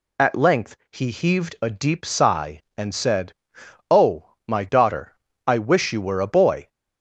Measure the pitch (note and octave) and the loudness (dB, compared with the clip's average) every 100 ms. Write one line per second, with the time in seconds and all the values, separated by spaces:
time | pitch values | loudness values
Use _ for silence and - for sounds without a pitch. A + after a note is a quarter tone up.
0 | _ - C3+ - D#3+ C#3 G2+ - _ - | _ 0 0 2 2 2 -4 -18 _ -8
1 | B2+ A2 E3+ F#3 E3+ - A#2 G#2 C#3+ E3+ | -6 -2 0 0 -2 -6 -6 -4 -4 -4
2 | - - C3 E2+ D2+ D#2 _ - G#2 - | -6 0 2 0 -6 -14 _ -10 -8 -4
3 | B2+ G2+ F2+ _ _ - - _ _ F#3 | -2 -2 -4 _ _ -20 -20 _ _ 4
4 | C#3+ D#2 _ _ - A2 F#2+ B2+ A2+ D#2+ | 4 0 _ _ -6 -6 0 2 2 0
5 | - _ _ _ - A#2+ G#2+ F3+ - A2+ | -10 _ _ _ -2 -2 2 0 0 -6
6 | F#2+ F#2+ G2+ F3+ E3+ C#2+ - _ _ _ | -4 -4 0 2 2 0 -10 _ _ _